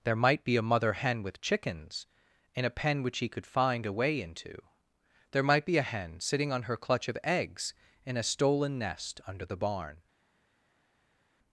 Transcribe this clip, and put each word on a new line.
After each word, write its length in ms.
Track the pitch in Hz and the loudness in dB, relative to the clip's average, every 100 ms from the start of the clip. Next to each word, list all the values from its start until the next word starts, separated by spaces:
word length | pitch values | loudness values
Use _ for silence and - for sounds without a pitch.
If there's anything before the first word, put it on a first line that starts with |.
There 120 | - | 2
might 280 | 113 123 147 | 4 6 4
be 120 | - | 4
a 80 | 120 | 2
mother 300 | 113 117 110 | 6 4 4
hen 280 | 101 127 117 | 0 -2 -2
with 200 | 95 - | -6 -8
chickens, 640 | - 208 - 82 78 - - _ _ _ _ | -2 -2 -2 -8 -10 -14 -14 _ _ _ _
in 100 | - | -4
a 60 | 123 | -4
pen 320 | - 151 143 | 0 0 0
which 160 | 127 - | -2 -2
he 100 | 120 | -4
could 180 | - - | -4 -2
find 380 | 135 131 120 | 2 2 0
a 80 | 107 | -2
way 300 | 98 135 147 | 0 0 0
into. 340 | 85 85 - - _ _ _ _ _ _ _ | -6 -10 -14 -16 _ _ _ _ _ _ _
There 100 | 135 | 0
might 240 | 139 147 165 | 4 4 4
be 100 | 165 | 0
a 120 | 131 | 2
hen 320 | 110 87 80 | -4 -6 -8
sitting 320 | - 139 143 | -4 -2 0
on 100 | 127 | -2
her 120 | 117 113 | -2 -6
clutch 320 | - 127 - | 0 0 0
of 100 | 117 | -4
eggs 520 | 147 175 92 87 - - _ _ - | 0 0 -2 -6 -10 -10 _ _ -4
in 100 | 123 | -2
a 60 | |
stolen 560 | 110 - 143 143 143 135 | -2 2 4 4 0 -2
nest 420 | 101 80 - - - | -4 -6 -10 -10 -12
under 200 | 95 90 | -10 -8
the 120 | 95 | -2
barn. 440 | 104 98 76 80 _ _ _ _ _ _ _ _ _ _ _ _ _ _ _ | -2 -2 -8 -14 _ _ _ _ _ _ _ _ _ _ _ _ _ _ _